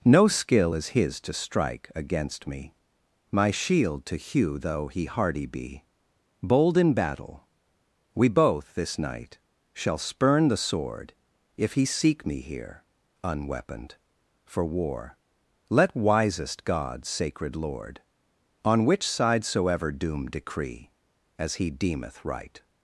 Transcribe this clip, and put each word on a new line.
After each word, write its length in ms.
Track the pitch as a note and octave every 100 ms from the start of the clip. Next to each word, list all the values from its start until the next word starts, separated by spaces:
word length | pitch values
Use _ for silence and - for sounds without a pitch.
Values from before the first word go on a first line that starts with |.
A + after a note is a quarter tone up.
No 240 | B2 D#3 G#3
skill 460 | - - A#2 E2+
is 240 | E2 - B2+
his 240 | D#2 -
to 120 | -
strike 580 | - - G#2+ C#2+ A#1+ -
against 540 | E2 C#2 D#2+ D2 - -
me, 260 | C#2 D2 _ _ _ _ _ _
my 200 | G2+ G#2
shield 540 | - - F3+ G2 C#2+ -
to 100 | E2
hew 420 | - D3 F2 C#2+
though 300 | D#2+ D#2 D2
he 160 | F#2
hardy 420 | D#2 - F#2 D2 C2+
be, 380 | C2 B1+ C2+ _ _ _ _ _ _
bold 360 | F#2 C3 E3 E3+
in 160 | E3+
battle; 520 | A2+ E2 C#2 - - _ _ _ _ _ _ _ -
we 140 | B2
both, 440 | G#2 D3+ D2+ - -
this 220 | E2 -
night, 420 | D2 A#1 A#1+ - _ _ _
shall 240 | - G2+ D#2+
spurn 500 | - - C3+ D3 D#3+
the 80 | G#2
sword, 560 | - F2 C2 A1 - _ _ _ _ -
if 160 | G#2+
he 100 | -
seek 420 | C3 - D#3 D3+ F2
me 140 | C#2
here, 420 | C2+ C2+ A#1 - _ _ _ _
unweaponed, 720 | F2+ D2+ C#2+ C2 - B1 C2 - _ _ _ _ _
for 180 | -
war. 540 | E2+ F2 D#2+ B1 A#1+ - _ _ _ _ _
Let 260 | A#2 F#3
wisest 720 | C3 G#2 G#2+ G#2+ E2+ C#2 -
God, 400 | - E2+ C2+ B1
sacred 500 | - - D#2+ - D2+
Lord, 460 | D#2 D#2 B1+ A1 B1 _ _ _ _ _ _
on 220 | A2 A2+ A2+
which 200 | G3 -
side 380 | - A#2+ A#2
soever 480 | - G#2+ F2+ F2 D#2+
doom 380 | C#2+ E2+ D2 C2
decree 640 | D#2 - - C2+ A#1 B1+ _ _ _ _ -
as 180 | D#2+ -
he 140 | F2
deemeth 540 | C2+ F#2+ D2 A1 -
right." 380 | D#2 B1 - - _ _